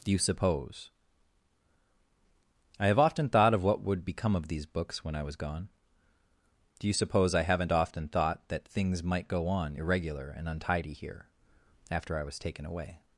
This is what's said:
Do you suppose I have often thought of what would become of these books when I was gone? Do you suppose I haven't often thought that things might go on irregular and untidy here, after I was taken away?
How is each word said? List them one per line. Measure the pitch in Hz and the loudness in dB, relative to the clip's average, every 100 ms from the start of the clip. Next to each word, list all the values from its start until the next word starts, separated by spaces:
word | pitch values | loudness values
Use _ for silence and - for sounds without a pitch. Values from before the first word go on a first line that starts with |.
Do | - | 0
you | 98 | 0
suppose | - 92 95 73 64 - - _ _ _ _ _ _ _ _ _ _ _ _ _ _ _ _ _ _ - | 0 2 0 0 -4 -16 -20 _ _ _ _ _ _ _ _ _ _ _ _ _ _ _ _ _ _ 0
I | 101 | 2
have | 107 | 6
often | 156 - 143 | 4 2 4
thought | 110 110 | 6 6
of | 107 | 6
what | 92 104 | 2 2
would | 98 95 | 0 -2
become | 90 - 113 | -4 -2 2
of | 92 78 | 2 0
these | 80 | -6
books | 73 85 80 - | -4 -4 -4 -6
when | 82 | -6
I | 76 | -6
was | 73 | -6
gone? | - 73 78 101 _ _ _ _ _ _ _ _ _ _ _ | -6 -6 -6 -10 _ _ _ _ _ _ _ _ _ _ _
Do | 104 | -2
you | |
suppose | 101 101 101 92 | 0 2 4 4
I | 85 | 4
haven't | 82 90 87 | 2 2 4
often | 85 82 85 76 | 2 2 -2 -2
thought | 90 78 85 _ | 0 0 0 _
that | 80 - | -8 -6
things | 107 95 90 | -2 0 0
might | 87 90 - | -2 -2 -2
go | 90 82 | -2 0
on | 98 76 | -2 -2
irregular | 71 80 92 80 71 69 | -4 0 0 -2 -8 -10
and | 71 82 | -8 -6
untidy | 80 - 90 78 | -6 -2 -2 -2
here, | 73 - - - _ _ _ _ _ - | -12 -14 -14 -20 _ _ _ _ _ -8
after | 85 - 80 | -6 -4 -6
I | |
was | 73 - | -6 -8
taken | 85 76 | -10 -10
away? | 78 85 76 82 _ | -10 -10 -10 -16 _